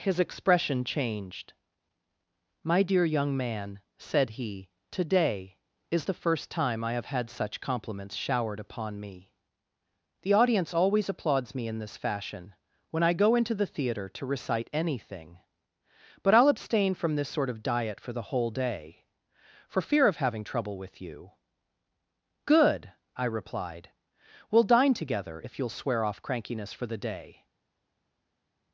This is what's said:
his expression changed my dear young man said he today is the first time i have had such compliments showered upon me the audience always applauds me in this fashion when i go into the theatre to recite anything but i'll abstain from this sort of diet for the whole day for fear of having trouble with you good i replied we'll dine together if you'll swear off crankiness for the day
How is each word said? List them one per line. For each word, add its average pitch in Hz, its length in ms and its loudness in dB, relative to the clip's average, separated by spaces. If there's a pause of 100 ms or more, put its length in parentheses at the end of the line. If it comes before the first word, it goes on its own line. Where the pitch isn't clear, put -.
his 180 180 0
expression 165 640 2
changed 107 680 -4 (1080)
my 170 180 4
dear 185 240 4
young 143 320 0
man 104 440 -4 (180)
said 135 320 0
he 107 360 -8 (220)
today 147 680 0 (340)
is 165 160 0
the 185 120 -4
first 165 300 -2
time 120 340 0
i 117 100 -2
have 120 120 -2
had 123 240 -4
such - 320 -4
compliments 101 540 -6
showered 117 440 -2
upon 107 400 -8
me 98 340 -12 (920)
the 196 100 4
audience 214 400 4
always 196 360 2
applauds 139 440 0
me 120 140 -4
in 110 100 -4
this 110 180 -8
fashion 101 600 -6 (340)
when 160 140 0
i 170 100 4
go 208 220 4
into 240 180 0
the 202 140 0
theatre 113 420 -4
to - 160 -8
recite 127 480 -2
anything 104 680 -4 (840)
but 196 100 6
i'll 247 160 8
abstain 202 460 2
from 156 200 0
this 147 140 -2
sort 139 200 0
of 113 120 -6
diet 117 380 -2
for - 140 -8
the 113 200 -6
whole 120 160 0
day 107 540 -4 (640)
for - 160 -2
fear 294 240 4
of 185 80 2
having 113 280 -2
trouble 104 360 -4
with 95 200 -12
you 85 340 -12 (1120)
good 156 480 4 (220)
i 127 100 -2
replied 98 680 -6 (580)
we'll 226 240 6
dine 262 220 6
together 98 480 -4
if - 160 -10
you'll 123 220 -4
swear 117 240 2
off 104 180 -2
crankiness 113 500 -4
for - 140 -6
the 107 160 -6
day 87 380 -8 (1300)